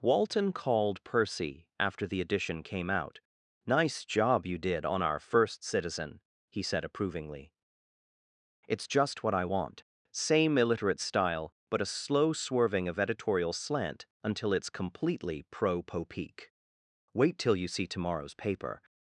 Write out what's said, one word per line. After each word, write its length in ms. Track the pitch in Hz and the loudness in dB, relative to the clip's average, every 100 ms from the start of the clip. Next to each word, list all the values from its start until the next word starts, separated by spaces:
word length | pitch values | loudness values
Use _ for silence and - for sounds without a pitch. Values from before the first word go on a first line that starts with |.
Walton 480 | 117 160 214 220 196 | 4 4 2 0 0
called 520 | 180 135 113 104 95 | -2 0 2 2 -2
Percy 640 | - 120 104 - 80 69 _ _ | 0 0 2 -2 -6 -6 _ _
after 280 | 98 - 98 | -2 -2 -4
the 140 | 95 | -2
edition 420 | 85 101 - 82 | 0 -2 -2 -6
came 260 | 78 98 87 | -6 -6 -2
out. 300 | 95 73 - _ _ _ _ - | -2 -4 -12 _ _ _ _ 0
"Nice 360 | 135 127 - | 2 2 -2
job 440 | - 107 113 120 92 | -2 2 4 4 2
you 100 | 87 | -2
did 260 | 92 82 | 0 0
on 200 | 78 95 | 0 0
our 160 | 85 73 | 0 -2
first 440 | - 117 110 - | 2 4 4 0
Citizen," 580 | - 107 82 82 78 - _ _ _ | -2 -2 0 -6 -8 -10 _ _ _
he 140 | 104 | -6
said 200 | 92 87 | -2 -2
approvingly. 720 | 80 - 98 82 76 71 69 _ _ _ _ _ _ _ _ _ _ _ - | -4 -4 -4 -4 -8 -12 -14 _ _ _ _ _ _ _ _ _ _ _ -6
"It's 200 | 110 | -6
just 380 | - 139 139 - | 0 0 0 -2
what 100 | 110 | 0
I 140 | 95 | 0
want: 380 | 90 95 76 - _ _ _ | 0 -2 -4 -10 _ _ _
same 480 | - - 156 156 143 | -8 2 4 4 4
illiterate 400 | 117 113 101 87 | 4 4 2 0
style, 560 | - 107 90 80 78 _ _ | 0 2 2 0 -6 _ _
but 100 | 110 | -2
a 120 | 98 | -2
slow 400 | - - 143 156 | -4 0 2 2
swerving 560 | 156 - 123 117 98 90 | 0 -2 2 4 2 0
of 100 | 87 | 0
editorial 540 | 101 113 - 95 85 | 0 0 0 2 0
slant 540 | - - 143 87 - - _ | -4 -4 -2 -2 -6 -16 _
until 280 | 110 104 110 | -4 -2 0
it's 160 | 95 - | 0 -2
completely 760 | - 92 - 160 170 85 78 - | -6 -6 -2 -2 -2 -4 -6 -10
pro 320 | - 101 90 | -2 0 0
Popeek." 680 | - 90 82 - 78 - - _ _ _ _ _ _ | -2 -6 -6 -8 -10 -12 -20 _ _ _ _ _ _
"Wait 240 | 104 151 175 | 2 2 4
till 160 | 123 | 2
you 140 | 95 90 | 2 0
see 180 | - 90 | -4 -4
tomorrow's 480 | 95 87 82 71 | -2 -2 -2 -4
paper. 480 | - 107 92 62 52 _ _ | -6 -4 -2 -4 -8 _ _